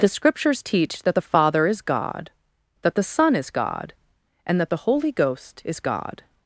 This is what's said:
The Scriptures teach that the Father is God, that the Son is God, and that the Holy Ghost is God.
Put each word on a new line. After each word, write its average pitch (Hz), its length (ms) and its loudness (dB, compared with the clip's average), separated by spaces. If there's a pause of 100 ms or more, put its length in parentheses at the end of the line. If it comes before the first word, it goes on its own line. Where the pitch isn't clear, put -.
The 208 60 4
Scriptures - 560 0
teach - 400 -2
that 180 140 0
the - 140 -2
Father 156 380 4
is 208 140 -2
God, - 500 -6 (520)
that 170 120 0
the 202 80 0
Son 311 320 2
is 139 160 -4
God, - 440 -6 (520)
and 175 140 0
that 165 100 -2
the 165 160 -4
Holy 294 260 0
Ghost - 540 -4
is - 160 -8
God. - 420 -6 (220)